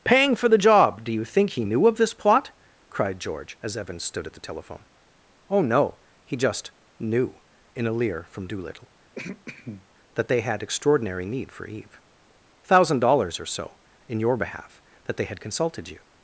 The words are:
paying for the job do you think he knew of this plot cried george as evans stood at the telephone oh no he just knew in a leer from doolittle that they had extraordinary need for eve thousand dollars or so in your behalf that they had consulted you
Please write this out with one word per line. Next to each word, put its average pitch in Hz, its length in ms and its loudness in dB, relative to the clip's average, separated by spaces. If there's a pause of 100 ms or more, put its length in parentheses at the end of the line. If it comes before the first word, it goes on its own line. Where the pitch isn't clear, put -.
paying 269 320 4
for 240 140 0
the 220 80 6
job 170 460 6
do 117 80 -6
you 110 120 -2
think 101 280 0
he 117 120 -4
knew 113 260 2
of 226 100 4
this 226 180 0
plot - 380 2 (360)
cried 98 300 -4
george 78 440 -8
as 110 140 -8
evans 90 280 -10
stood 82 220 -8
at 78 60 -12
the - 80 -20
telephone - 440 -12 (680)
oh 202 100 4
no 120 380 2 (260)
he 139 120 -6
just 120 340 -2 (300)
knew 113 400 -2 (340)
in 117 120 -4
a 113 60 -2
leer 101 380 -2
from 95 160 -10
doolittle 90 440 -12 (1200)
that - 160 -4
they 123 120 0
had 107 220 -4
extraordinary 107 600 -2
need 113 260 -8
for - 160 -14
eve 101 340 -16 (600)
thousand 165 360 4
dollars 120 400 2
or 82 60 -10
so - 320 -10 (320)
in 113 100 -4
your 117 180 2
behalf - 440 -10 (240)
that - 120 -6
they 110 80 -4
had 95 160 -10
consulted 110 460 -6
you 78 120 -16 (240)